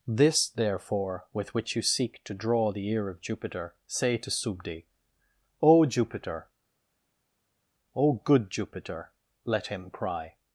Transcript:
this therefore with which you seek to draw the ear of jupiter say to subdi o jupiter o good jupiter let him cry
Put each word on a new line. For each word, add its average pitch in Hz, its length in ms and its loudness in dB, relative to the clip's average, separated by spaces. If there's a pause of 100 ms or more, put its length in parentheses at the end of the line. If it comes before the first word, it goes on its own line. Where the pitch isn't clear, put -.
this 139 420 4
therefore 98 840 -2
with 104 200 -6
which - 220 -2
you 113 60 0
seek - 420 -2
to 104 100 -10
draw 110 380 0
the 101 160 -4
ear 104 220 -2
of 87 100 -10
jupiter 90 560 -8 (100)
say 123 340 -2
to 107 100 -10
subdi 90 560 -6 (760)
o 160 240 8
jupiter 101 640 -4 (1400)
o 143 200 2
good 117 360 2
jupiter 87 600 -8 (320)
let 110 240 -2
him 92 240 -8
cry 85 460 -6 (180)